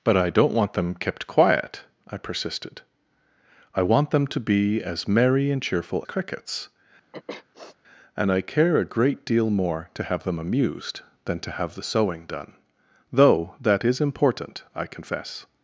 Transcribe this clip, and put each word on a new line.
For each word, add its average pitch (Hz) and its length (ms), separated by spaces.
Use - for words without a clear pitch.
"But 104 140
I 90 120
don't 110 240
want 107 200
them 90 220
kept - 320
quiet," - 580
I - 100
persisted. - 640
"I 95 80
want 120 260
them 143 180
to - 120
be 104 420
as 90 260
merry 127 440
and 139 100
cheerful - 420
crickets, - 640
and 101 140
I 95 100
care 160 360
a 98 160
great 123 320
deal 113 260
more 90 440
to - 100
have 90 180
them 87 160
amused 92 600
than 87 160
to 90 100
have 87 240
the - 80
sewing 90 440
done, 73 280
though 104 480
that 104 240
is 123 160
important, - 640
I 85 100
confess." - 600